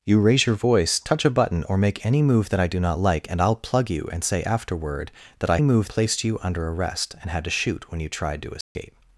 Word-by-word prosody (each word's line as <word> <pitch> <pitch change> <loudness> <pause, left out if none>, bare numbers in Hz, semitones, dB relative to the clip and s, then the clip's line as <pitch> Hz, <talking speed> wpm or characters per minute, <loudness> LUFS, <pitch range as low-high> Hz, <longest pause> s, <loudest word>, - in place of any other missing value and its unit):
"You 105 +1 +4
raise 115 +6 +6
your 115 -2 +2
voice, 105 -6 +3
touch 155 0 -1
a - - +7
button 115 - +1
or 95 - 0
make 100 +1 0
any 135 +7 +3
move 115 -9 +3
that 95 - 0
I 90 - +3
do 90 +1 -4
not 85 -2 -1
like, 90 -6 0
and 90 +1 -2
I'll 110 +5 +4
plug 125 +2 -1
you 80 -4 -5
and 85 +2 -7
say - - 0
afterward 85 -10 -4 0.3
that 90 - -3
I 85 - +4
move 115 -9 +3
placed 110 +2 0
you 110 -2 -2
under 85 -3 -4
arrest 85 +1 -4
and - - -9
had - - -4
to - - -5
shoot - - -2
when 85 - -8
you 75 -1 -7
tried 75 -1 -5
to - - -11
escape. - - -12
95 Hz, 255 wpm, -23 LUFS, 85-115 Hz, 0.3 s, a